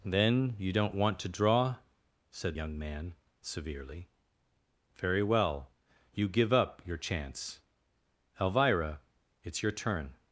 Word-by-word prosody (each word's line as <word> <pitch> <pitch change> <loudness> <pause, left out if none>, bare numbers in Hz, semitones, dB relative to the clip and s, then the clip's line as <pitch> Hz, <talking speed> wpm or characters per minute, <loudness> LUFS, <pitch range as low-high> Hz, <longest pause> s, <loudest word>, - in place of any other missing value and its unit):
"Then 115 +6 +4
you 95 -2 -3
don't 105 -1 +2
want 100 -1 +2
to 95 - -5
draw," 115 +7 +4 0.6
said 80 - -5
young 75 -1 -7
man, 75 +3 -8 0.3
severely. 80 +1 -9 0.9
"Very 95 +2 +2
well, 95 - +2 0.4
you 105 0 0
give 115 +4 +3
up 125 -4 +3
your 85 -1 -5
chance. 75 -8 -5 0.8
Elvira, 95 - +3 0.4
it's - - -4
your 105 -1 +1
turn." 95 - -4
95 Hz, 120 wpm, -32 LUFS, 80-105 Hz, 0.9 s, Then